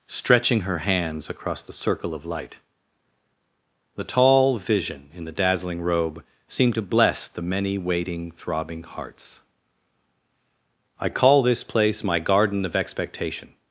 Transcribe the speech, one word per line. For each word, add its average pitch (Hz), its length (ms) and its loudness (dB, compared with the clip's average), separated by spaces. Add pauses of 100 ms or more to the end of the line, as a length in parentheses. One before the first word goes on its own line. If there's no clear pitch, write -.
Stretching - 540 2
her 87 180 -2
hands 82 500 -2
across - 340 -6
the - 100 -14
circle 90 400 -4
of 76 120 -10
light 82 340 -8 (1400)
the 101 80 -8
tall 131 540 4
vision 82 560 -2
in 85 120 -10
the 80 60 -8
dazzling 90 500 0
robe 82 420 -2 (240)
seemed 123 260 2
to 113 80 -2
bless 101 460 0
the - 140 -10
many 98 360 -2
waiting 87 540 -4
throbbing 82 520 -6
hearts. - 580 -14 (1600)
"I 95 100 -2
call 135 320 6
this 123 220 2
place 107 400 2
my 87 160 2
garden 98 460 2
of 90 100 -6
expectation! - 800 -6 (140)